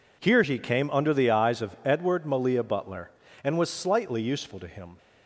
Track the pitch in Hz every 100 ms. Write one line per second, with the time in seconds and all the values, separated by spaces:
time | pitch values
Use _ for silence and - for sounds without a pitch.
0 | _ _ 180 247 147 123 - 120 143 143
1 | 151 139 120 110 113 117 110 - 135 151
2 | 180 180 151 135 127 123 113 117 95 92
3 | - _ - - 139 165 170 - 180 220
4 | 214 117 113 139 - 95 90 101 87 90
5 | _ _